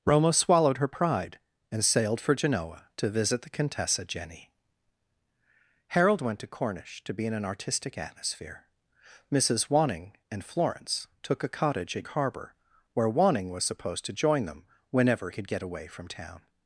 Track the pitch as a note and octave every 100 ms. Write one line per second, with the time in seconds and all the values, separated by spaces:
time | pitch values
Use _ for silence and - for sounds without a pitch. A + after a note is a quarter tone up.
0 | - D3 D#3+ D#3 - E3+ D3+ B2 C#3 -
1 | E3+ G#2+ F2 - _ _ _ A2 G#2+ -
2 | G#2+ A2+ - C#3 D#3 A2+ D#2+ E2+ _ -
3 | A2 A2 G#2 A#2+ - - D3+ - E2+ -
4 | F#2 F2 E2 E2 - _ _ _ _ _
5 | _ _ _ _ _ _ _ _ _ F3
6 | F#3 G#3 B2 G#2 - - A#2+ F2+ - -
7 | - G#2 A2+ A2 G2+ G2+ - - C3 -
8 | D2 - - - D#2+ - _ _ _ _
9 | - - _ C#3 - A#2 - D3 D3+ E2
10 | F#2+ _ _ G#2 - - D#3 - - -
11 | - _ - C#3+ D3+ - D3+ A#2 F2 A2
12 | E2 D3+ C3+ - - _ _ _ _ -
13 | A2+ A#2+ F#3+ B2+ F#2 F2+ - - F#2 E2+
14 | - G2+ D#3 D3+ F#2 D2 _ _ _ C3
15 | B2 A2+ F2+ - G2 G2 F#2+ E2+ E2 -
16 | F2+ - E2 F2 _ _